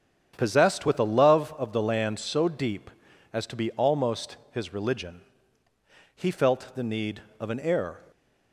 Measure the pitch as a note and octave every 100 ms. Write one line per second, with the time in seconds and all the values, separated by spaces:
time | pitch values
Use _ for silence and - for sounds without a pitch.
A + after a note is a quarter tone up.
0 | _ _ _ - A#2 C3+ F#3 - D3+ C#3
1 | G#2+ A2+ D3 D#3 D3 - B2 A2 G#2+ A2+
2 | A2 G#2 - D3 E3+ C#3+ C3 G2 - -
3 | - - _ A2+ - A#2 A2+ - C3 D3
4 | B2 A2 - - - B2 F#2 G2+ A2 B2
5 | F2+ F2 F2+ _ _ _ _ _ _ -
6 | _ _ F3+ - C3+ B2+ - - A#2 A2
7 | G#2+ G#2 - - G#2+ A#2+ D#3 F3 F2+ D#2+
8 | - _ _ _ _